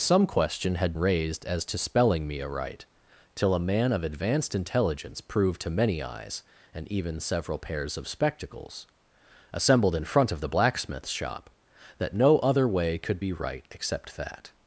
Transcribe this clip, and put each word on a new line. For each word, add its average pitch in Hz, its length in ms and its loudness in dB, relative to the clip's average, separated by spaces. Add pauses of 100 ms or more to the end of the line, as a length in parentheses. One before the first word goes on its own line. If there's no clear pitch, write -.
Some 190 240 4
question 92 500 0
had 85 220 0
raised 80 480 0
as 87 200 -4
to - 120 -6
spelling 92 500 2
me 73 140 -6
aright, 67 460 -8 (480)
till 95 180 2
a 87 60 2
man 104 340 2
of 87 100 0
advanced 95 520 -2
intelligence 95 680 -2
proved 92 400 0
to - 80 -4
many 90 320 0
eyes, 55 400 -10 (320)
and 82 180 -10
even 85 300 -2
several 82 380 -2
pairs 73 360 -6
of - 120 -10
spectacles - 800 -6 (680)
(assembled 101 420 6
in 78 100 -2
front 131 260 4
of 78 100 -4
the 73 80 -4
blacksmith's 87 600 0
shop), - 400 -8 (480)
that - 160 -4
no 139 240 6
other 131 280 4
way 85 300 2
could 90 240 -4
be 95 140 -2
right 65 380 -6
except - 440 -8
that. - 380 -10 (140)